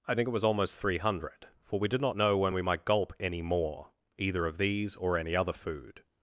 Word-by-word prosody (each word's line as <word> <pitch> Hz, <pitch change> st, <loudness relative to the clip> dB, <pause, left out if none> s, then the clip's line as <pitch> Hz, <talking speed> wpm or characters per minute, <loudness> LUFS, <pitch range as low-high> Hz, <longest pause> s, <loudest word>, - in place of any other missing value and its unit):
I 125 Hz, -, +1 dB
think 120 Hz, +1 st, +2 dB
it 120 Hz, -3 st, 0 dB
was 110 Hz, -, -4 dB
almost 105 Hz, -3 st, +2 dB
three 95 Hz, -4 st, +1 dB
hundred, 100 Hz, -3 st, -3 dB, 0.2 s
for 100 Hz, -, -3 dB
we 105 Hz, -, +2 dB
did 130 Hz, +4 st, 0 dB
not 130 Hz, -7 st, 0 dB
know 105 Hz, -1 st, +4 dB
when 95 Hz, -1 st, +2 dB
we 95 Hz, 0 st, 0 dB
might 90 Hz, -2 st, 0 dB
gulp 105 Hz, 0 st, +2 dB
any 85 Hz, -2 st, -3 dB
more, 85 Hz, -2 st, -2 dB, 0.3 s
either 95 Hz, -3 st, 0 dB
of 80 Hz, -1 st, -4 dB
these 100 Hz, +2 st, 0 dB
or 90 Hz, -3 st, 0 dB
any 80 Hz, +1 st, -3 dB
other 95 Hz, 0 st, +2 dB
food. -, -, -10 dB
95 Hz, 240 wpm, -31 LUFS, 90-105 Hz, 0.3 s, know